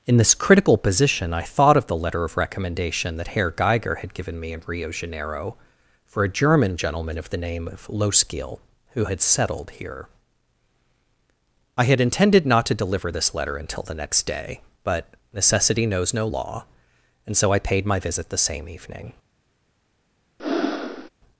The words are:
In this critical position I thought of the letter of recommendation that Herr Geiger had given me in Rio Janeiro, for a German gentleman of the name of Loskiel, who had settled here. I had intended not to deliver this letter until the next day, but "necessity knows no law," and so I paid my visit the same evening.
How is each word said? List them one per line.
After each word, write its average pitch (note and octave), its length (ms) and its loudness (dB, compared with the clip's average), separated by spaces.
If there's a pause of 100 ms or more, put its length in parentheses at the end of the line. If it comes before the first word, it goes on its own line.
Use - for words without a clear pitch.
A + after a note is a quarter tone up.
In B2 100 6
this A2+ 160 8
critical F#3+ 440 6
position G2 560 2
I E2 100 -4
thought D3 340 4
of A#2+ 100 0
the F2+ 80 -2
letter E2 280 -2
of D#2+ 140 -4
recommendation F2 800 -4
that E2+ 120 -6
Herr F#2 220 0
Geiger G2 440 0
had - 200 -12
given E2 240 -8
me E2 120 -6
in D#2+ 140 -10
Rio E2+ 260 -6
Janeiro, D#2 640 -8 (520)
for - 160 0
a A#2+ 80 2
German C#3+ 440 4
gentleman D#2+ 420 -4
of D#2+ 120 -10
the - 80 -4
name E2+ 300 -6
of - 240 -12
Loskiel, G2 720 -2 (320)
who A2+ 140 -2
had F#2+ 160 -4
settled D#2+ 560 0
here. - 300 -12 (1700)
I B2+ 60 2
had B2+ 180 4
intended F3+ 460 4
not A#2 200 4
to B2 80 2
deliver F#2+ 360 -2
this D#2+ 240 -2
letter C#2+ 220 -4
until - 260 -8
the - 120 -8
next - 320 -2
day, D2+ 340 -8 (220)
but F2 260 -4 (240)
"necessity A2 540 2
knows F2+ 260 0
no A2 140 -2
law," C#2 400 -6 (600)
and G#2 120 -4
so G2 160 4
I G2+ 80 4
paid G2 240 0
my G2+ 160 0
visit F2 300 -6
the F#2 60 -2
same D#2 300 -2
evening. - 460 -14 (2250)